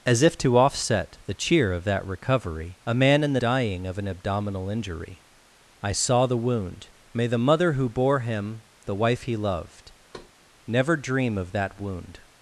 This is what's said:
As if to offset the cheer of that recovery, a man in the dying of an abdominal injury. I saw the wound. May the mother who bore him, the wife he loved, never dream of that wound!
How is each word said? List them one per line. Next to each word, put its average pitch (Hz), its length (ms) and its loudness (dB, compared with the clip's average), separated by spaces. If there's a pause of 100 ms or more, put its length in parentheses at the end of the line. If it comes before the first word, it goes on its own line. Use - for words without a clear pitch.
As 123 200 4
if 165 160 6
to 123 180 4
offset 120 680 2
the 101 80 -6
cheer 139 360 2
of 87 120 -4
that 95 220 0
recovery, 92 840 -4
a 117 80 -2
man 139 280 4
in 143 100 0
the 127 80 2
dying 117 500 0
of 92 120 -6
an 101 100 -4
abdominal 98 640 -4
injury. 90 520 -8 (600)
I 101 100 -2
saw 123 340 2
the 123 120 0
wound. 113 520 -4 (240)
May 117 140 0
the 117 100 0
mother 156 360 4
who 131 140 0
bore 131 320 2
him, 110 440 -6 (220)
the 101 100 -4
wife 117 280 0
he 117 120 -4
loved, 95 560 -6 (720)
never 131 300 2
dream 131 420 -2
of 90 140 -4
that 98 280 -2
wound! 92 400 -10 (220)